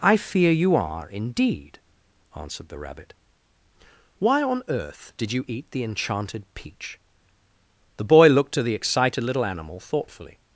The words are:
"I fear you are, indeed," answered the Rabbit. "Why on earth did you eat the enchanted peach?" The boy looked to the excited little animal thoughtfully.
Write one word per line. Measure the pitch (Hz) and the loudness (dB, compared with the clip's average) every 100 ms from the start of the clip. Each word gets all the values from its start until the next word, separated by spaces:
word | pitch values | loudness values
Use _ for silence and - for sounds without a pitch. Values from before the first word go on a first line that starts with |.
"I | 190 214 | 4 2
fear | - 190 175 | 2 2 2
you | 160 185 | 4 2
are, | 151 80 80 82 | 2 0 -8 -10
indeed," | 101 117 120 254 107 69 - _ _ _ _ _ | -8 -6 -2 -2 -2 -10 -20 _ _ _ _ _
answered | 73 73 - 73 | -14 -12 -14 -14
the | 73 | -14
Rabbit. | 71 71 - - _ _ _ _ _ _ - _ _ _ | -12 -14 -18 -20 _ _ _ _ _ _ -20 _ _ _
"Why | 208 285 | 0 0
on | 277 254 - | 0 -4 -4
earth | 127 73 - - - | -6 -6 -14 -20 -8
did | 110 | -4
you | 127 - | -4 -6
eat | 117 - | -10 -8
the | 131 | -8
enchanted | 113 104 - 104 104 107 101 | -6 -6 -4 -4 -4 -10 -14
peach?" | - 87 _ - - _ _ _ _ _ _ _ _ _ - | -18 -18 _ -18 -18 _ _ _ _ _ _ _ _ _ -10
The | |
boy | 101 156 165 | 6 10 10
looked | 135 139 | 8 2
to | - | -4
the | 120 | -2
excited | 107 - 131 127 127 | -4 -2 0 0 0
little | 120 131 | -4 -2
animal | 107 90 78 92 | -2 -4 -8 -14
thoughtfully. | - 151 - - 76 - _ | -6 -6 -6 -14 -20 -20 _